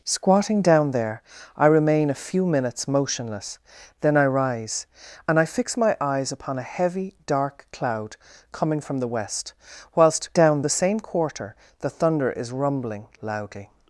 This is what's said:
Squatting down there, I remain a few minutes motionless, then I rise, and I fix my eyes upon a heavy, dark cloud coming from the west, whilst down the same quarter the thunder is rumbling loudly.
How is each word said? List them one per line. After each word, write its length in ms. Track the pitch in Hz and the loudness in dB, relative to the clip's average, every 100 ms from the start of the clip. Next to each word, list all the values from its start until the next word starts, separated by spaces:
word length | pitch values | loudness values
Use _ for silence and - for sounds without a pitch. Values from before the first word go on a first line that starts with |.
Squatting 580 | - - 196 196 202 208 | -6 -2 4 4 4 2
down 300 | 180 156 147 | 4 4 4
there, 320 | 127 110 110 _ - - - | 0 -2 -6 _ -20 -20 2
I 80 | |
remain 440 | 151 156 151 151 147 | 6 6 4 2 2
a 60 | |
few 300 | 135 - 185 | -2 -2 0
minutes 420 | 185 143 127 - - | 2 0 -2 -6 -2
motionless, 680 | 139 135 - 117 104 - - _ - - _ | 0 0 -6 -6 -10 -12 -16 _ -20 -20 _
then 140 | 151 | 2
I 100 | 147 | 4
rise, 600 | 139 135 131 117 110 - - - - - - | 4 2 -2 -4 -8 -10 -10 -20 -20 -8 0
and 120 | 160 | 2
I 60 | |
fix 300 | 160 - 240 | 2 -2 -4
my 220 | - 220 - | 0 0 2
eyes 320 | 143 135 135 | -2 -2 -4
upon 280 | 135 - 131 | -8 -8 -8
a 40 | |
heavy, 520 | 123 - 180 185 190 _ | -8 -2 -2 -2 -8 _
dark 400 | - 139 139 - _ | -2 0 0 -6 _
cloud 420 | - 131 110 107 - - - _ | -6 -4 -2 -6 -14 -20 -20 _
coming 300 | - 160 151 | -4 -2 -2
from 180 | - 139 | -4 -4
the 80 | 120 | -4
west, 460 | 117 101 - - _ - - - | -4 -6 -8 -10 _ -20 -20 -6
whilst 340 | - 160 - - | 4 4 4 -2
down 300 | - 160 147 | 4 4 4
the 80 | 143 | 0
same 300 | - 185 214 | 0 0 -2
quarter 560 | - 175 156 - 101 - _ _ | -4 -4 -4 -6 -12 -14 _ _
the 100 | 139 | -8
thunder 420 | - 165 156 127 | 0 0 2 0
is 200 | - 120 | -2 -8
rumbling 560 | 127 143 139 120 104 110 _ | -4 -2 -2 -4 -10 -14 _
loudly. 500 | 110 107 104 104 101 _ | -8 -6 -8 -14 -18 _